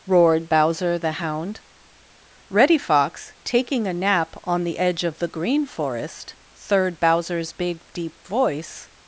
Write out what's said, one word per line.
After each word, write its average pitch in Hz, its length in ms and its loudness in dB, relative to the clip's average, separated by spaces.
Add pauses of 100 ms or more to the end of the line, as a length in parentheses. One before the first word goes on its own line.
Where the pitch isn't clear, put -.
roared 165 420 4
Bowser 165 480 2
the 165 160 -2
Hound. 165 480 -6 (880)
Reddy 285 280 4
Fox, - 560 0 (100)
taking 247 440 0
a 185 60 -2
nap 175 500 0
on 175 200 -2
the 170 160 -4
edge 180 240 0
of 165 160 -4
the 170 80 -2
Green 240 380 -2
Forest, 139 680 -6 (200)
third 185 440 0
Bowser's 165 540 0
big, 175 320 -6 (100)
deep 165 340 -8
voice. 185 600 -4 (180)